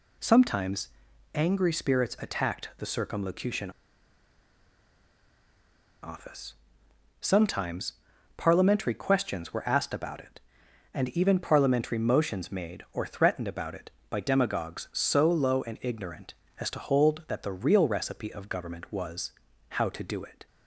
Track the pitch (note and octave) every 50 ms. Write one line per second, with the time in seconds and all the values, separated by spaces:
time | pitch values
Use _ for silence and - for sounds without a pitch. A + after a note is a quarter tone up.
0 | _ _ _ _ - - A3+ B3 B3 - - G2+ F#2 F#2 G2+ - - - - -
1 | - _ - - - _ - D3 D#3 F3 G3 F#3+ F#3 F3 D#3 - - C#3+ C3 B2+
2 | B2 A2+ - - - - - - C3+ A#2+ G#2 - - - - - G#2+ - - B2
3 | G#2+ - - G#2 G2 F#2+ F2+ - - B2+ A2 - G#2 F#2 - _ _ _ _ _
4 | _ _ _ _ _ _ _ _ _ _ _ _ _ _ _ _ _ _ _ _
5 | _ _ _ _ _ _ _ _ _ _ _ _ _ _ _ _ _ _ _ _
6 | - - D#2+ - - - - - - - - _ _ _ _ _ _ _ _ _
7 | _ _ _ _ - - F#3 G#3 A3 G3+ - - F#2 E2+ E2+ F#2 - - - _
8 | _ _ _ _ _ _ _ - - E3 E3+ F3 F#3 F#3+ G#3 G3+ - C3 A2 -
9 | - - G3 F#3 - - - F2+ E2+ - - A2+ - B2 B2 C#3+ - - A2 F#2+
10 | - D2+ D2 - - - _ - _ _ _ _ _ _ _ _ _ _ - C#3+
11 | C3 B2 - E3+ F3+ F#3+ G3 F3+ F#3 - D#3+ D3 C#3 C3 B2+ A#2+ A2 - A#2+ A2+
12 | A2+ A#2 B2 D3+ D#3 - A2 F#2+ F2 - G2 F#2 F2 E2 F2 F#2+ - _ _ B2
13 | G#2+ - - - E3 F3 - - A2+ G2+ F#2 - E2 D#2+ E2 - - - _ _
14 | _ _ - G#2 G2 - C3+ C3+ B2+ A2 - F2 E2 E2+ F2 - - - - -
15 | - - - C#3+ D3+ E3 F3 D#3+ C3+ C3 C3 C3 - A#2 A2 - - B2 A2+ G#2+
16 | G2+ F2 E2 - G2 - - _ _ _ _ - A#2 - - - - - C#3 C#3
17 | D3+ D#3 D3+ D#3+ - - A2+ - - G2+ F#2+ F#2 G#2 C#3+ G3 G#3 E3+ A2+ G#2+ F#2
18 | - - - - - G#2 - G#2 G2 G2+ - F2+ F2 E2+ E2+ E2+ F2 - G#2+ G2
19 | F2+ E2 E2+ F2+ - - _ _ _ _ _ _ _ _ - - A2+ A#2 - -
20 | F#2+ F#2+ G#2+ F#2+ F2 - - _ - _ _ _ _